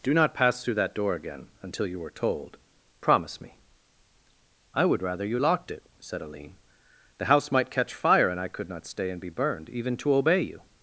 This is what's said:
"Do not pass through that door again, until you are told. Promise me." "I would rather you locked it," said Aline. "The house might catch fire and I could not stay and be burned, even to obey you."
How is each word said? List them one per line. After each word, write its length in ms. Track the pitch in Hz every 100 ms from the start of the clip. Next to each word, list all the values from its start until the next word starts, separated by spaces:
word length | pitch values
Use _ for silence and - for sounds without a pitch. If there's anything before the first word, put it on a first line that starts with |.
"Do 100 | 131
not 200 | 160 156
pass 300 | - 127 123
through 100 | -
that 200 | 104 92
door 180 | - 104
again, 360 | 85 80 71 - _
until 240 | 92 -
you 180 | 98 90
are 80 | 80
told. 460 | - 117 80 65 - _ _ _ _
Promise 380 | - 123 82 -
me." 180 | - - _ _ _ _ _ _ _ _ _ _ _
"I 120 | 117
would 160 | 180 110
rather 240 | 92 90
you 140 | 104 120
locked 340 | 143 175 -
it," 120 | 78 _ _
said 220 | - 87
Aline. 360 | 80 73 73 92 _ _ _ _ _ -
"The 60 |
house 260 | - 143 -
might 200 | 135 123
catch 240 | - 123
fire 340 | - 160 185 101
and 100 | 90
I 100 | 92
could 200 | - 90
not 180 | 87 -
stay 240 | - 92
and 100 | 90
be 80 | 90
burned, 400 | 82 147 90 80
even 280 | 120 120 123
to 160 | 147
obey 280 | 139 139 185
you." 200 | 98 82 - _